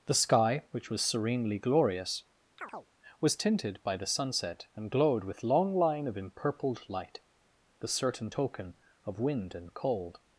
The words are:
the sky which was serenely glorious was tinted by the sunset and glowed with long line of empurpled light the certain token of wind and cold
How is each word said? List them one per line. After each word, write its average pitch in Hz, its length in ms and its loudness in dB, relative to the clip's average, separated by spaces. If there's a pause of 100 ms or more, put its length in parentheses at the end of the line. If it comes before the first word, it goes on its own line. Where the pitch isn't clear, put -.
the 143 60 2
sky 120 580 4
which - 180 -8
was 107 120 -2
serenely 113 580 0
glorious 117 640 2 (960)
was 151 160 4
tinted 180 480 0
by 98 120 0
the 95 100 -6
sunset 123 600 -4 (100)
and 107 140 -8
glowed 127 340 2
with 95 200 -8
long 180 320 4
line 151 320 2
of 107 80 -4
empurpled 120 720 -4
light 92 320 -8 (600)
the 113 80 -6
certain 120 420 -2
token 107 480 -4 (300)
of 101 140 -6
wind 113 360 -2
and 87 180 -12
cold 98 460 -4 (200)